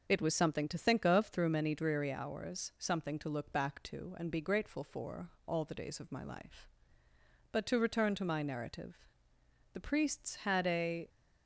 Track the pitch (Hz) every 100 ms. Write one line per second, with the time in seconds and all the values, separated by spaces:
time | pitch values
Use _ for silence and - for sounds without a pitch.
0 | - 196 156 - 165 151 151 165 - 233
1 | 175 185 220 - 165 156 156 151 160 147
2 | 143 131 139 - - 175 - _ - 165
3 | 143 151 156 147 - 147 143 - - 143
4 | 175 185 170 160 151 208 208 - 147 -
5 | 120 - 175 - - 165 156 - - -
6 | 165 131 139 - - - - _ _ -
7 | - - - - _ 226 208 247 226 226
8 | 214 196 185 156 147 123 117 - - -
9 | - _ _ _ _ _ _ - - 294
10 | 294 - - - 208 190 180 170 170 170
11 | - _ _ _